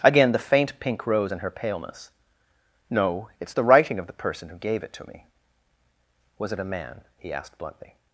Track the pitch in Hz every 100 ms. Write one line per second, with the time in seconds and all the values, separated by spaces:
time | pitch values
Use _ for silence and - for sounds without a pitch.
0 | - 143 127 117 - 139 143 - 135 110
1 | - 107 98 92 95 - 113 92 69 -
2 | - _ _ _ _ _ _ _ _ 117
3 | 95 90 107 _ - - 117 135 151 104
4 | 85 - 95 82 82 87 104 110 - -
5 | - - _ _ _ _ _ _ _ _
6 | _ _ _ _ 104 98 95 95 67 -
7 | _ _ 87 71 - _ 78 - - _
8 | _